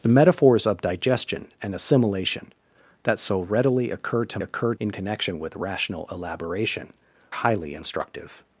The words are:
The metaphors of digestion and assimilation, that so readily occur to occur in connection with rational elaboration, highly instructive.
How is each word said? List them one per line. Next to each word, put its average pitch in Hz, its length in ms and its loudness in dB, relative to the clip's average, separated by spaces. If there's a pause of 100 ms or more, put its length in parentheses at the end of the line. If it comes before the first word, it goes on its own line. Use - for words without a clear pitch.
The 117 80 2
metaphors 131 560 6
of 101 160 0
digestion - 640 -2 (140)
and 98 140 -4
assimilation, 98 760 0 (500)
that 110 160 0
so 98 200 0
readily 123 520 2
occur 117 340 -2
to - 160 -8
occur - 400 -2
in 107 100 -2
connection 98 500 -6
with 80 160 -8
rational 90 560 -6
elaboration, 87 840 -6 (340)
highly 87 440 0
instructive. - 680 -10 (160)